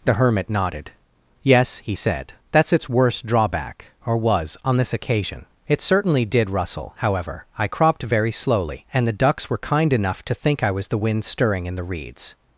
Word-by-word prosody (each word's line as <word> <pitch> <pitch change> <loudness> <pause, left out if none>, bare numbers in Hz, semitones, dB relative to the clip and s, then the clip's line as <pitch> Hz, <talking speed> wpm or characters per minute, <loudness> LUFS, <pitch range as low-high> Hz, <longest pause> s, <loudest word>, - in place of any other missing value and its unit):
The - - +4
Hermit 115 -6 +2
nodded. 90 -8 -3 0.5
"Yes," 130 -2 +5
he 105 - -6
said, 95 - -2 0.2
"that's 155 +2 +4
its 160 -3 +2
worst 125 -1 +2
drawback, 110 -2 -1 0.2
or 115 0 +1
was, 105 -9 0
on 130 -1 +1
this 125 -2 +2
occasion. 110 -3 -3 0.2
It 150 - +1
certainly 180 - +3
did 110 -1 +1
rustle; 95 -3 -3
however, - - -3
I 105 -2 0
cropped 160 +4 +2
very 115 -1 +1
slowly, 105 - -1
and 125 -3 +2
the - - +2
ducks 100 - +1
were - - -1
kind 150 0 +1
enough 100 -6 0
to 125 - -1
think 145 0 -1
I 100 - +2
was 95 +1 -4
the 115 - -2
wind 110 0 -1
stirring 100 -8 0
in 90 +1 -6
the 90 - -6
reeds. 80 -9 -5
115 Hz, 190 wpm, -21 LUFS, 100-130 Hz, 0.5 s, Yes